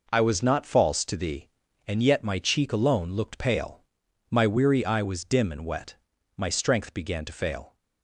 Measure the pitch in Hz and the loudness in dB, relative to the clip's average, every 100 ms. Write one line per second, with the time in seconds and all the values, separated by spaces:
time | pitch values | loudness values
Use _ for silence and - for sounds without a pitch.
0 | _ 117 113 104 123 143 - 127 85 73 | _ 2 2 2 2 0 2 4 4 0
1 | - 92 85 71 _ _ _ _ - 104 | -4 -4 -4 -6 _ _ _ _ -6 2
2 | 123 139 110 95 - - 139 107 131 120 | 4 2 0 -4 -2 -2 -2 0 2 2
3 | 85 98 107 - 127 101 - - _ _ | -2 -4 -6 -4 -2 -2 -4 -12 _ _
4 | _ _ _ 117 110 113 139 135 104 110 | _ _ _ 2 2 4 4 2 2 -2
5 | 101 92 - 127 101 76 80 76 - - | -2 -6 0 0 0 -4 -6 -8 -8 -20
6 | _ _ _ - 92 - - 117 - - | _ _ _ -6 -4 -2 0 0 -2 -10
7 | 85 82 78 - 87 69 - _ _ _ | -6 -6 -8 -6 -6 -6 -12 _ _ _